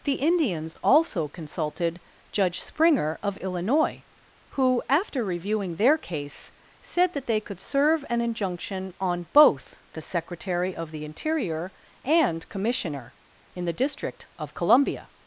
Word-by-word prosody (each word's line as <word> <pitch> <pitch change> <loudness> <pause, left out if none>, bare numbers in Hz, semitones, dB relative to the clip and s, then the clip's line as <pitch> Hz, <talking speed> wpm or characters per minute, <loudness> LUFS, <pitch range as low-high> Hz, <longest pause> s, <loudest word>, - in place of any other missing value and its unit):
The 285 - +1
Indians 265 - 0
also 265 - +4
consulted 165 +2 -4 0.3
Judge 185 -3 +1
Springer 300 - +2
of 200 -1 -2
Illinois, 190 - 0 0.5
who, 255 -2 +2
after 280 - +1
reviewing 190 0 -2
their 255 - +5
case, 145 - -7 0.3
said 360 0 +1
that 280 -2 -5
they 220 -2 +1
could 200 -3 -9
serve 290 +4 +2
an 235 0 +1
injunction 190 -4 -3
on 175 -2 -1
both 290 - +6 0.2
the 160 - -7
Secretary 175 +2 -3
of 165 -1 -6
the 155 -1 -6
Interior 175 - -3 0.3
and 275 - +2
Commissioner, 190 - -2 0.4
in 180 - -4
the 170 - 0
District 265 - -2
of - - -7
Columbia. 275 +3 +3
195 Hz, 135 wpm, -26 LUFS, 170-275 Hz, 0.5 s, both